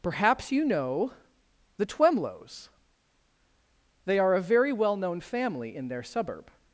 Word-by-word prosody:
Perhaps 205 - +2
you 285 +3 +2
know 150 - -1 0.7
the 210 - 0
Twemlows? 315 - 0 1.4
They 195 +1 +2
are 190 -1 +4
a 185 - +3
very 240 +8 +4
well 215 -3 +1
known 175 -2 -4
family 230 - -5
in 130 -2 -8
their 125 -1 -7
suburb." 230 - -6
200 Hz, 135 wpm, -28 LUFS, 170-245 Hz, 1.4 s, are